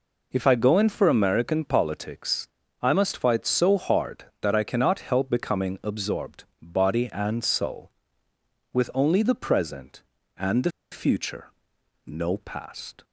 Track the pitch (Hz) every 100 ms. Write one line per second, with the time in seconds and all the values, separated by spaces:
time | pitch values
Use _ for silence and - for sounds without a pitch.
0 | _ _ _ 127 139 123 123 175 220 -
1 | 185 123 98 104 120 156 151 123 80 78
2 | - 71 - - - _ _ _ 123 165
3 | 196 - 123 117 - - 180 196 - 98
4 | 71 - - _ 104 107 107 117 143 196
5 | - 127 135 123 - 98 95 95 107 107
6 | 101 87 69 - - _ 85 90 95 113
7 | 120 - 104 113 - - 69 50 - _
8 | _ _ _ _ _ _ _ 127 120 131
9 | 143 185 220 240 - 110 80 71 65 -
10 | _ _ _ - 95 113 170 - _ -
11 | 151 101 - - - _ _ _ _ _
12 | - 80 85 101 - 78 - - - -
13 | _